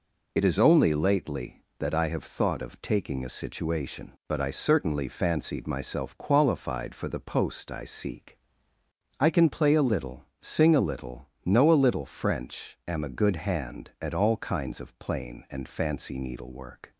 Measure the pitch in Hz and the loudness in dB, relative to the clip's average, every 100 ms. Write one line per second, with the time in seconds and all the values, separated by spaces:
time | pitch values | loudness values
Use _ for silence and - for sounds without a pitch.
0 | _ _ _ 82 95 80 123 170 95 76 | _ _ _ 0 2 4 6 6 4 4
1 | 90 98 - 71 58 - _ _ 73 80 | 2 0 -2 -6 -6 -12 _ _ -2 0
2 | 80 80 - - 101 71 62 - - 104 | 0 -2 -8 -2 -2 -2 -8 -12 -2 -2
3 | - 67 64 - 65 - 80 82 69 - | 0 -6 -4 -6 -8 -4 -2 -2 -4 -8
4 | 50 _ _ 73 69 - - 156 80 73 | -14 _ _ -2 -2 -2 2 2 2 -2
5 | 64 - 90 82 - 73 62 67 65 76 | -4 0 0 0 -2 -6 -4 -4 -4 -6
6 | 67 - - 143 143 82 - 62 57 - | -6 -10 0 2 4 0 -4 -4 -6 -8
7 | 76 73 - 139 87 - - 58 57 - | -6 -6 -4 -2 -2 -4 -10 -10 -8 -8
8 | - - - _ _ _ _ _ _ _ | -8 -8 -16 _ _ _ _ _ _ _
9 | _ _ 151 170 165 - 147 151 131 95 | _ _ 2 4 2 4 2 4 4 0
10 | 65 65 _ _ - - 160 151 85 65 | -2 -10 _ _ -8 4 6 6 2 -2
11 | 64 62 - _ - 107 151 156 131 82 | -8 -12 -16 _ 2 6 6 6 4 2
12 | 69 - 104 73 64 - - - - 82 | -8 -4 -2 -2 -4 -12 -16 -14 -4 -2
13 | 73 64 104 85 90 82 62 58 - _ | -2 2 2 2 -2 -2 -2 -10 -14 _
14 | 76 85 107 110 - 85 67 58 64 _ | -4 0 2 0 -2 -2 -2 -6 -12 _
15 | - 76 62 60 - 67 65 - 80 73 | -4 -4 -4 -12 -10 -10 -8 -4 -2 -2
16 | - 67 64 62 62 64 64 60 - | -6 -6 -6 -6 -10 -12 -14 -16 -20